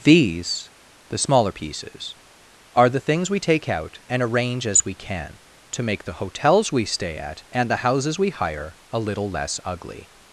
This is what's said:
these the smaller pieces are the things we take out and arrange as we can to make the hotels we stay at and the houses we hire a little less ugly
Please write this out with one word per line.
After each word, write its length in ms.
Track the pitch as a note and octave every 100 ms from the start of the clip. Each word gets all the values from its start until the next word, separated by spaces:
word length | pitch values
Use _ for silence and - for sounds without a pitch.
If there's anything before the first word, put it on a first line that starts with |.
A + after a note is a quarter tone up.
these 680 | C#3+ E3+ A2+ E2 F2 - - - - - -
the 80 | A2
smaller 320 | - C3+ G2+
pieces 640 | - D2+ - - - - - - - - - -
are 160 | B2 B2
the 100 | C3+
things 300 | - D#3+ F#3
we 100 | G3
take 300 | - D#3+ C3+
out 300 | F2 D#2+ - -
and 140 | B2+
arrange 420 | A#2+ A#2+ B2 B2
as 180 | A#2+ F#2+
we 120 | F#2+
can 420 | F#2+ - F#2 C#2+ - - - -
to 100 | -
make 220 | A#2 G2+
the 160 | - F2+
hotels 500 | G2 - C#3+ F#3+ A3
we 140 | C3+
stay 320 | G#2 - F2+ D#2
at 260 | D2 D#2 -
and 180 | B2 A#2
the 140 | A2
houses 340 | B2 C#3 C#3+ D#3+
we 120 | G3
hire 480 | - F2 D2+ D2+ - -
a 80 | A#2
little 280 | G#2+ G2+ G2+
less 300 | E2+ C#2+ -
ugly 440 | F#2 F2 - - - - -